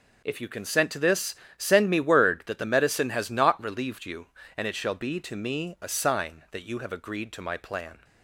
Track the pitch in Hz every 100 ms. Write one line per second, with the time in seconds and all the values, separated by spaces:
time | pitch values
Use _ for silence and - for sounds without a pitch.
0 | _ _ - - 117 113 98 156 156 143
1 | 160 190 - - - _ - 196 202 175
2 | 143 160 101 82 - 110 110 127 143 -
3 | 131 117 107 117 139 - 113 98 131 110
4 | 98 82 85 - - - 107 - 107 95
5 | 123 170 - 107 113 143 170 - 92 -
6 | 143 120 82 80 _ 95 90 117 120 90
7 | - 107 113 - 87 85 - 95 82 -
8 | _ _